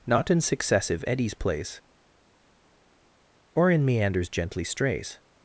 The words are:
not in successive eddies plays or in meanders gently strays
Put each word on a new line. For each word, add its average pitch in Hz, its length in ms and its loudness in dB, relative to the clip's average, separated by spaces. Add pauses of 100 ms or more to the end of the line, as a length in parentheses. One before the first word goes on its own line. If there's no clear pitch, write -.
not - 240 0
in 170 100 4
successive - 640 0
eddies 120 280 -2
plays - 480 -4 (1700)
or 175 160 4
in 156 160 4
meanders 101 440 2
gently 85 340 -4
strays - 560 -4 (260)